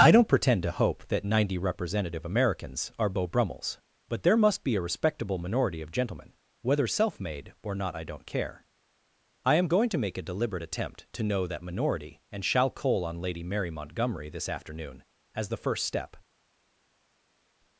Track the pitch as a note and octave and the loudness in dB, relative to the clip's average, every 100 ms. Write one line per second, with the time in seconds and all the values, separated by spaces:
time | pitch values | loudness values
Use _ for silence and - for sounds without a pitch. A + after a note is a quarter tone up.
0 | D3+ G#3+ A3 G#2+ - G#2 E2+ - G#2+ D#2 | 10 8 6 4 4 2 0 2 0 0
1 | - G2+ G2+ A2 G2+ F2+ F#2 - F2 G2+ | -2 -2 2 2 2 0 -2 -2 -2 -2
2 | F2+ D#2+ E2 G#2 B2+ F2 C#2 C2 - - | -2 -4 -2 2 2 0 -6 -8 -10 -2
3 | G#2 F#2+ F2+ A#2+ G2 C2+ - - _ _ | -2 0 0 0 0 -4 -10 -10 _ _
4 | _ A2 E3+ A3+ G#3+ - - G#2 F2 - | _ 0 4 6 4 2 0 0 0 0
5 | D#3+ - G2 F#2 F2 A#2 A2+ E2 D#2 B2 | 0 0 -4 -2 0 0 0 -2 -4 -2
6 | B2 D#2 - _ _ _ A#2+ C#3+ A#2+ - | -2 -6 -14 _ _ _ 0 2 0 2
7 | A3 - F2+ D2 C#2+ - G#2 G2 F#2 D#2 | 0 0 -6 -6 -10 -10 -6 -2 -2 -4
8 | D#2 D2+ - C3+ D2 - _ _ _ _ | -8 -10 -6 -4 -4 -8 _ _ _ _
9 | _ _ _ _ B2+ D#3 E3+ F3 A#3+ D3+ | _ _ _ _ 2 2 4 2 2 0
10 | G#2 F#2 E2+ F#2 A2+ F#2 E2 - F2 - | -2 -4 -6 -2 -2 -2 -6 -6 -6 -8
11 | - - G#2+ G2 F2+ D#2+ F2 F#2 D3 F2 | -16 -4 0 0 0 -4 -6 -2 -2 -2
12 | D2+ - _ G2+ - B2+ C3 - C3+ G#2+ | -6 -16 _ -6 0 2 2 0 0 0
13 | E2+ E2+ F#2 E2+ F2 G#2 F2+ D#2 D2+ E2 | 0 -4 -4 -4 -4 -2 -2 -6 -8 -4
14 | B2 F2 D2+ E2 - D#2+ - D#2 D2+ C2 | -2 -2 -8 -8 -6 -6 -8 -8 -10 -12
15 | _ _ _ - G2 A2 C#3 A2+ - G#2 | _ _ _ -8 -6 -4 -2 -2 -4 -4
16 | C#2 - _ _ _ _ _ _ _ _ | -8 -16 _ _ _ _ _ _ _ _
17 | _ _ _ _ _ _ _ | _ _ _ _ _ _ _